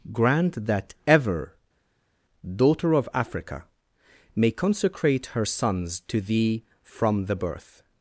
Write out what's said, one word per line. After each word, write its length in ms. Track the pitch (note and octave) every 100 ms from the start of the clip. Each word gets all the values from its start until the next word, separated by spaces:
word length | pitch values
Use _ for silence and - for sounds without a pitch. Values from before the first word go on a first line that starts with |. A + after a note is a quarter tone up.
| -
Grant 540 | A2 A#2 D3 F3+ A#2+
that 300 | G#2+ G2+ - -
ever' 500 | - D#3 A#2 E2 - _ _ _ _ _ _ _ _ _
daughter 520 | F2+ G2 C3 D#3 E3+
of 120 | D#3 A#2+
Africa 520 | - A#2+ G2 - C#2+ - _ _ _ _ _ _
may 160 | - A2+
consecrate 760 | - F#3+ G#3 G3+ - D3+ C3+ -
her 180 | A#2+
sons 540 | G#2+ - A#2+ F#2 F2 F2
to 180 | - A2
thee 460 | G2 A2 A2+ A2+ _ _
from 460 | _ - A2+ G#2 F#2+
the 80 |
birth. 480 | F#2+ F2+ - - _ _ _